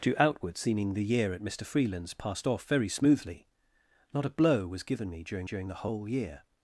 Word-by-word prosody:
To 125 - +3
outward 145 - +3
seeming 105 -4 0
the 105 - 0
year 110 -2 +2
at 90 +3 -7
Mister 105 -1 -5
Freeland's 95 - -1
passed - - -5
off - - 0
very 135 -8 +2
smoothly. 135 - +3 0.7
Not 145 0 0
a 140 - -2
blow 145 - +5
was 90 +1 -7
given 115 -7 -4
me 85 0 -11
during 90 0 -6
during 95 0 -6
the 95 - -9
whole 105 -1 -4
year. 110 - -4
105 Hz, 210 wpm, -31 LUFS, 95-130 Hz, 0.7 s, blow